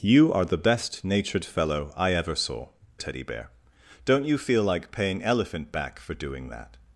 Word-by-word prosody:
"You 140 +10 +8
are 95 -2 +3
the 80 - 0
best 115 -4 +1
natured 100 +1 0
fellow 75 -2 -2
I 95 0 +2
ever 85 -3 -1
saw," - - -2 0.3
Teddy 65 0 -7
Bear. - - -9 0.6
"Don't 135 +2 +4
you 150 -1 +3
feel 125 -5 +2
like 90 -4 -1
paying 95 -2 -1
Elephant 110 -9 -1
back - - -5
for - - -10
doing 65 -2 -9
that?" - - -15
95 Hz, 180 wpm, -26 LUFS, 75-115 Hz, 0.6 s, You